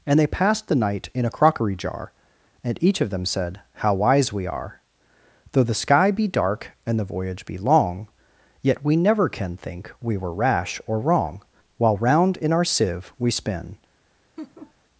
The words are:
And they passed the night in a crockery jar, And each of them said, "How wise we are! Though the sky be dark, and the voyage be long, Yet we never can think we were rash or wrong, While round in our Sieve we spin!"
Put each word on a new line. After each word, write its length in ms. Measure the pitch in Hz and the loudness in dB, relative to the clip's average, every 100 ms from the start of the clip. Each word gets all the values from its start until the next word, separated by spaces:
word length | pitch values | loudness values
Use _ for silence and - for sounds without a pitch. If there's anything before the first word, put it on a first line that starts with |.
And 140 | - 147 | 2 2
they 80 | 147 | 2
passed 400 | - 196 214 - | 0 0 0 -2
the 80 | |
night 340 | 143 107 101 - | 0 0 -2 -6
in 120 | 127 | -4
a 60 | 120 | -4
crockery 440 | - 156 - 110 | 2 2 4 -2
jar, 380 | 92 - - - _ _ _ _ _ | -2 -6 -8 -12 _ _ _ _ _
And 140 | 120 117 | -6 2
each 220 | 180 190 | 2 2
of 80 | 107 | -2
them 160 | 95 | -2
said, 340 | 92 101 87 90 _ - | -2 -2 -4 -8 _ -2
"How 180 | 107 | 0
wise 360 | 95 107 139 131 | 2 4 4 2
we 140 | 104 | -4
are! 360 | 90 71 65 - _ _ _ _ _ _ _ | -6 -6 -10 -14 _ _ _ _ _ _ _
Though 100 | 135 | 0
the 180 | 117 110 | 2 -2
sky 300 | - 143 196 | 2 4 4
be 160 | 196 214 | 0 -2
dark, 460 | - 92 107 - _ | 0 0 -4 -8 _
and 140 | - 113 | -4 -2
the 140 | 98 | -2
voyage 300 | 92 95 92 | -4 -6 -8
be 140 | - 92 | -10 -6
long, 500 | 107 151 95 92 107 _ _ _ _ _ | 2 4 2 -4 -12 _ _ _ _ _
Yet 220 | 131 - | 0 0
we 140 | 143 160 | 2 2
never 320 | 185 214 160 | 4 2 0
can 280 | - 92 87 | 0 -6 -6
think 340 | 87 87 - - | -10 -12 -14 -8
we 160 | 117 101 | -4 -2
were 160 | 92 | -2
rash 480 | 87 123 98 87 - - | 0 0 0 -2 -10 -4
or 140 | 110 | -2
wrong, 420 | 135 170 80 90 _ _ _ _ | 0 0 -2 -8 _ _ _ _
While 200 | 113 101 | 2 2
round 400 | 117 156 185 180 | 4 4 4 0
in 160 | 156 | 0
our 120 | 165 175 | 0 0
Sieve 460 | - 95 90 - - | 0 0 -2 -10 -4
we 100 | 120 | -2
spin!" 480 | - - 87 - 95 _ _ _ _ _ - 302 - - _ _ | -2 -4 -6 -8 -16 _ _ _ _ _ -18 -18 -18 -20 _ _